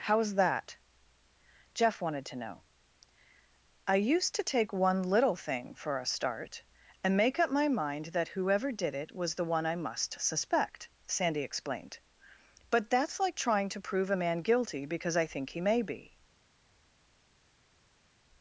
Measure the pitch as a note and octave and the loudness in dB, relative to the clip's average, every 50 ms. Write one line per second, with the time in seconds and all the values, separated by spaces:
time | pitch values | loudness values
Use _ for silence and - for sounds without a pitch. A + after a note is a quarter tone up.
0 | - - G#3 A3+ A3 G#3 G3 G3 F#3 E3 C3+ B2 - - - - _ _ _ _ | 2 2 2 2 2 2 2 4 4 4 2 0 -4 -8 -20 -20 _ _ _ _
1 | _ _ _ _ _ _ _ _ _ - - - - _ _ - A3+ A3+ G3+ - | _ _ _ _ _ _ _ _ _ -20 -20 -20 -20 _ _ 2 2 2 2 0
2 | F#3 D#3+ D3+ C#3 - - - B2 A#2 A2 F2 - _ _ _ _ _ _ _ _ | -4 -4 -4 -4 -6 -6 -8 -6 -8 -8 -10 -12 _ _ _ _ _ _ _ _
3 | - _ _ _ - - - - _ _ _ _ _ _ _ _ _ - G3 G3 | -20 _ _ _ -20 -20 -20 -20 _ _ _ _ _ _ _ _ _ 2 2 2
4 | G3+ A#3 D#4 F4+ F4+ - - - F#4+ - - B3 A3 G#3 - F#3 F#3 F#3 F#3 F#3+ | 4 2 2 2 0 -2 -4 -4 -4 0 0 0 0 0 0 2 2 4 4 2
5 | F#3 F3+ F#3+ A3 C4+ A#3+ F3+ - - D#3 C3+ A#2+ - - - - - D#3 C#3 C3 | 2 2 4 4 4 4 2 0 -4 -4 -4 -4 -4 -8 -14 -8 -4 -4 -4 -2
6 | B2+ - - - - B2+ A#2 A#2+ D3+ - - - - _ _ - - - - _ | -2 -4 -4 -2 -2 -4 -4 -4 -8 -12 -12 -18 -18 _ _ -20 -20 -20 -14 _
7 | - F#3+ F#3+ G3 G#3+ C4 C4 - E4+ - C4+ C#4+ D4 D4+ C4+ F#3+ D3+ C#3+ C#3+ D3 | 0 2 4 4 4 4 4 2 0 2 2 2 2 2 2 0 0 -2 -2 -4
8 | D#3 E3 E3 F3+ E3 - - G3 F#3 F#3+ G3 G#3 A#3+ C#4+ B3 - F#3 D3+ B2+ C#3 | -6 -2 -2 -2 -2 0 -2 -2 2 2 2 2 2 -2 -2 -2 -2 -2 -2 -4
9 | D#3 - - F#3 F3 E3 - - F3 E3 E3 D#3+ D#3+ D#3+ E3+ F3 D#3+ A2+ A#2 - | -6 -6 -4 -4 -4 -4 -2 -2 -2 0 0 0 2 0 0 0 -4 -4 -2 -4
10 | - - - - - - D#3 - - _ - D4+ - - - - - - _ _ | -6 -6 -4 -4 -4 -2 -2 -2 -2 _ 2 2 2 0 -4 -16 -18 -18 _ _
11 | - - - - F3+ E3+ D#3 D3+ C#3 - - - _ D3 B2+ F#2+ - - - - | -10 -8 -4 0 0 0 0 0 -4 -4 -6 -6 _ -4 -4 -4 -6 -14 -18 -18
12 | _ _ _ _ - - - - - - _ - - - - A#3 G#3+ - B3+ B3 | _ _ _ _ -20 -20 -20 -20 -20 -20 _ -20 -4 0 0 0 2 2 2 2
13 | C#4+ E4 - - G4 F#4 - - - B3 A3 G3+ G3+ G3 - G3+ - - G3+ F#3+ | 2 0 0 0 0 0 0 -2 0 2 2 2 2 -2 -4 -8 -6 -2 0 0
14 | F#3+ F#3 G3 F#3 F3 E3+ E3+ E3+ D#3+ A3 A#3 B3 A#3+ - - C#3 C#3 D3 E3+ E3 | 2 2 0 0 2 0 0 0 2 4 4 4 2 -2 -4 -6 -4 -4 -6 -2
15 | - F3 E3 E3+ E3 D#3 - D3 C3+ - - E3+ F3+ G3+ A3 A#3+ F#3 F3+ B2 G#2+ | -2 0 2 2 0 0 -2 -6 -6 -6 -6 -2 0 2 2 2 0 -2 -6 -10
16 | - - - _ - _ _ _ _ _ _ _ _ _ _ _ _ _ _ _ | -12 -20 -20 _ -20 _ _ _ _ _ _ _ _ _ _ _ _ _ _ _
17 | _ _ _ _ _ _ _ _ _ _ _ _ _ _ _ _ _ _ _ _ | _ _ _ _ _ _ _ _ _ _ _ _ _ _ _ _ _ _ _ _
18 | _ _ _ _ _ _ - - | _ _ _ _ _ _ -20 -20